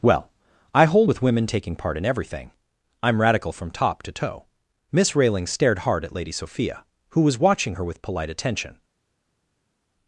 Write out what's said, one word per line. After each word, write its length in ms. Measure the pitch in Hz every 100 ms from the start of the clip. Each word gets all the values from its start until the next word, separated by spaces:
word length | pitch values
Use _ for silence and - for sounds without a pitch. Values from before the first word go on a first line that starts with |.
"Well, 300 | 120 76 - _ _ _ _
I 120 | 135
hold 260 | 156 202 220
with 140 | 120
women 220 | 127 117
taking 300 | 113 104 -
part 220 | 80 90 78
in 80 |
everything. 460 | 101 127 82 71 64 _ _ _ _ _
I'm 180 | 120 110
Radical 300 | 110 110 -
from 200 | - 87
top 300 | - 123 -
to 100 | -
toe." 320 | - 117 78 _ _ _ _ _
Miss 220 | 151 196
Railing 320 | 147 123 101 87
stared 320 | - 135 98
hard 260 | 127 123
at 80 | 80
Lady 180 | 90 80
Sophia, 540 | - - - 101 - _ _ _
who 120 | 165
was 160 | 151 120
watching 380 | 185 196 -
her 100 | 95
with 180 | 87 80
polite 260 | - 90 78
attention. 500 | 80 131 107 - - _ _ _ _ _ _ _ _ _ _ _ _